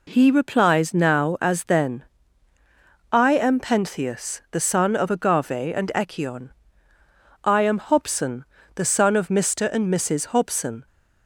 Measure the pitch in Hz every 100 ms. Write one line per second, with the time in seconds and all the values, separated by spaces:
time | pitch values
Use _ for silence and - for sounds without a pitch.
0 | - 247 262 277 269 247 185 160 160 175
1 | 165 151 147 175 180 175 - 165 139 123
2 | - _ _ _ _ _ _ _ _ _
3 | _ 233 254 294 247 254 - 226 196 -
4 | 131 117 - - _ 170 - 185 190 220
5 | 180 202 196 165 135 127 143 - 190 -
6 | - - 139 123 131 _ _ _ _ _
7 | _ _ _ _ 202 208 208 214 - 302
8 | - - 139 123 - _ _ - 170 -
9 | 202 214 180 196 185 - 208 226 196 180
10 | - 151 - 240 240 - 127 113 - _
11 | _ _